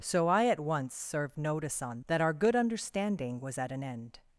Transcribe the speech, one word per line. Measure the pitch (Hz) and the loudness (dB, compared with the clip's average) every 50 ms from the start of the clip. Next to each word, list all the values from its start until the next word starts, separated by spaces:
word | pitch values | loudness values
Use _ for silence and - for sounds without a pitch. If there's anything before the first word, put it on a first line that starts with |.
So | - - - 175 165 | -6 0 2 2 4
I | 170 180 208 233 | 6 6 6 6
at | 247 202 156 | 4 2 2
once | 151 151 160 143 131 127 - | 2 0 0 0 0 -2 -6
served | - - - - 151 147 139 _ | -10 -8 -4 -2 -2 -2 -2 _
notice | 156 151 151 151 156 156 143 - - | -2 0 0 0 0 -2 -2 -4 -4
on | 139 123 117 120 127 | -4 -4 -6 -8 -2
that | - 165 160 | 0 2 4
our | 160 160 156 | 4 2 2
good | 143 202 226 240 | 4 2 4 4
understanding | 240 240 233 226 214 - - - 196 196 208 202 170 135 123 123 123 | 4 2 2 0 -4 -6 -6 -4 -2 0 0 -2 -2 -2 -6 -6 -6
was | 135 135 123 139 | -6 -6 -4 -4
at | 127 127 | -4 -4
an | 135 131 139 | -4 -6 -6
end. | 135 123 117 117 120 - - _ _ _ | -6 -8 -8 -10 -12 -16 -20 _ _ _